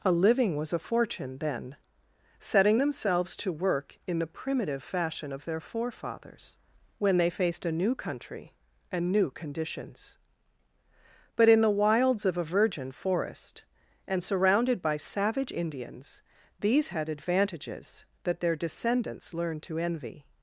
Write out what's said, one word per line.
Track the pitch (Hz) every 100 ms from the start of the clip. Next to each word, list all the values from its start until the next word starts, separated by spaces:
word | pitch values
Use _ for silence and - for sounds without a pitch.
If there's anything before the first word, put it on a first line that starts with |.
A | 196
living | 170 196 240 226
was | 147 156
a | 165
fortune | - 233 226 - 131 135
then, | 156 131 127 - _ _ _ _ _ _
setting | - 208 196 220
themselves | 294 285 208 180 180
to | - 196
work | 156 190 143 - - -
in | 170
the | 165
primitive | - - 269 175 139
fashion | - 180 165 - 143
of | 139
their | 175 160
forefathers, | - 226 240 - 131 - - - - - _ _ _ _
when | 202 180
they | 175
faced | - 180 170
a | 170
new | 160 202
country | 254 185 127 - 104 - _ _ _ _
and | 180 175
new | 202 160
conditions. | - 151 143 160 - 131 127 - - _ _ _ _ _ _ _ _ - - _
But | - 226
in | 226
the | 220 202
wilds | 208 226 262 233
of | 196 170
a |
virgin | 156 190 214 - 131
forest | - 190 180 - - - - _ _ _ _ -
and | 185
surrounded | - 190 185 202 247 220
by | 156 151
savage | - 214 202 226 269
Indians | - 170 143 117 123 - - _ _ _ _
these | 208 269 285
had | 175 156
advantages | 147 - 180 196 160 - 98 - - _ _
that | - 175
their | 170
descendants | 160 165 - 233 247 175 117 -
learned | 170 170 156
to | - 160
envy. | 170 165 127 - - _